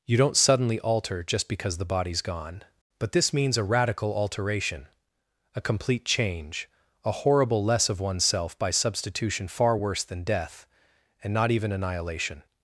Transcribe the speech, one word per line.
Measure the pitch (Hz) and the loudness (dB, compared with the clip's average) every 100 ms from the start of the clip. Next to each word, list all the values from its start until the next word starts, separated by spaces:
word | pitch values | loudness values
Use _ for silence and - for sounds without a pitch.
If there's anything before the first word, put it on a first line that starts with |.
You | - 117 | 2 4
don't | 135 - | 6 6
suddenly | - 131 120 110 | 6 6 4 0
alter | - 113 - 92 | 0 0 0 -6
just | 85 107 - | -2 -2 -2
because | 107 101 85 | -4 -4 -4
the | |
body's | 90 92 90 85 | -2 -2 0 -4
gone. | - 85 80 92 - _ _ _ | -4 -6 -8 -14 -18 _ _ _
But | 113 | 0
this | 175 - | 2 2
means | 147 139 120 | 2 2 0
a | |
radical | 98 120 120 104 107 | 2 2 2 0 -2
alteration, | 104 104 - 101 104 - 76 69 _ _ _ _ _ _ | 0 -2 -2 -2 -2 -4 -6 -14 _ _ _ _ _ _
a | - | -8
complete | - 107 - 123 | -4 -2 0 -2
change, | - - 107 85 76 - - _ _ _ | 0 0 0 -2 -8 -10 -12 _ _ _
a | 110 | -4
horrible | - 143 143 127 113 | 0 4 4 4 2
less | 101 117 - | 2 2 2
of | 95 | 0
oneself | 98 92 - 98 85 - | -2 0 0 0 -4 -4
by | 95 | -2
substitution | - 117 101 107 - 110 - 95 | 0 0 -2 -6 -4 -4 -4 -6
far | - 120 113 | 2 2 2
worse | 101 92 | 0 -4
than | - 90 | -6 -6
death, | 87 101 80 - - _ _ _ _ _ | -2 -2 -2 -12 -20 _ _ _ _ _
and | 101 | -2
not | 107 117 | 2 2
even | 117 107 | 2 0
annihilation. | 98 92 90 85 80 - 76 _ _ | -2 -2 -4 -4 -6 -6 -8 _ _